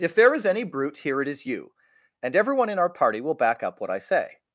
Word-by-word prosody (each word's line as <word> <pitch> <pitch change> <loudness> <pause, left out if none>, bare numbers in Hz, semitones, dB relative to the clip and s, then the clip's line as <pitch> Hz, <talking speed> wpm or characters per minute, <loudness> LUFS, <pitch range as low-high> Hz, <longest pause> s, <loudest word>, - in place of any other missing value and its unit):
"If 170 0 -1
there 245 +4 +9
is 295 -10 -2
any 215 +5 +2
brute 145 - -6
here 140 -1 -1
it 140 - -2
is 140 -1 -8
you, 375 +1 -8 0.5
and - - -4
everyone 255 -5 +3
in 200 - -4
our 175 0 +4
party 115 -11 +1
will 160 +4 -2
back 115 - +1
up - - -6
what - - -6
I - - -2
say." - - -2
175 Hz, 265 wpm, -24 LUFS, -, 0.5 s, there